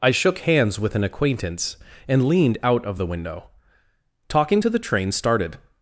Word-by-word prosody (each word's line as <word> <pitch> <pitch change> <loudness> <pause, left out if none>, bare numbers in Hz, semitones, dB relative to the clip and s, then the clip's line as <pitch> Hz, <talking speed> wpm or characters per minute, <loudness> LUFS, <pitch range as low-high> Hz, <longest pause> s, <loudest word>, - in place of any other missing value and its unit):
I 130 - +7
shook 185 +8 +2
hands 130 - +2
with 110 0 -3
an 105 - +1
acquaintance, 100 -6 -2 0.3
and 130 -1 +3
leaned 145 -7 +3
out 120 -1 +2
of 100 -2 -6
the 95 -1 -4
window, 85 -2 -9 0.8
talking 155 +8 +3
to 230 +2 +1
the 235 - +1
train 105 - -2
started. 100 -6 -1
120 Hz, 175 wpm, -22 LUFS, 100-150 Hz, 0.8 s, I